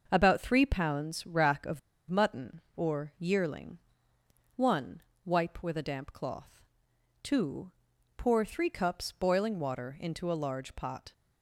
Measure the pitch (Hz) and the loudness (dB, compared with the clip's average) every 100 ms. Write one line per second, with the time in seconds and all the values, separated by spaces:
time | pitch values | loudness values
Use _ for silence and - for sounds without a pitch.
0 | - 185 190 - - 254 277 - 160 143 | 0 4 6 4 4 4 6 4 2 0
1 | 156 160 - 165 151 143 - 147 _ _ | -4 -8 -4 4 4 2 -4 -8 _ _
2 | - 185 208 - 123 165 _ - 165 147 | -2 2 2 0 -12 -14 _ -4 -2 -2
3 | 147 _ 175 196 165 - - 170 _ _ | -6 _ 0 2 0 -4 -12 -16 _ _
4 | _ _ _ _ _ - 254 165 110 - | _ _ _ _ _ 2 2 2 -2 -14
5 | _ _ - 170 170 - 175 156 147 135 | _ _ 2 2 2 -4 -4 -4 -4 -6
6 | 143 - 135 - - _ _ _ _ _ | -8 -8 -8 -8 -14 _ _ _ _ _
7 | _ _ - 277 151 - 185 _ _ _ | _ _ 0 0 0 -4 -12 _ _ _
8 | _ - 240 226 214 - 339 - 175 - | _ -2 2 2 2 -2 -4 0 -2 -2
9 | - - 185 185 220 196 139 127 123 143 | -12 -2 2 2 2 -2 -4 -4 -8 -8
10 | 170 156 175 165 143 131 135 - 127 131 | -8 -4 -4 -2 -2 -4 -8 -8 -8 -8
11 | - _ _ _ | -14 _ _ _